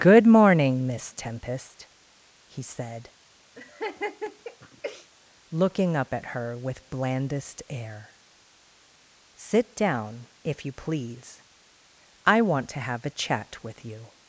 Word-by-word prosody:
"Good 215 +7 +10
morning, 165 - +8
Miss 120 -3 -6
Tempest," 120 +1 -10 0.6
he 135 - -12
said, 115 0 -11 2.4
looking 180 0 +1
up 130 -2 -2
at 120 - -6
her 120 -1 -7
with 130 +1 -9
blandest 135 +1 -5
air; 110 -5 -12 1.2
"sit 230 +2 0
down, 120 - -2 0.2
if 155 -4 -5
you 140 - -7
please. 125 -4 -8 0.8
I 210 +3 +7
want 160 - 0
to 145 - -8
have 120 -1 -6
a 145 - -4
chat 110 -6 -4
with 110 -1 -14
you." 115 -1 -15
130 Hz, 110 wpm, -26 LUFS, 120-160 Hz, 2.4 s, Good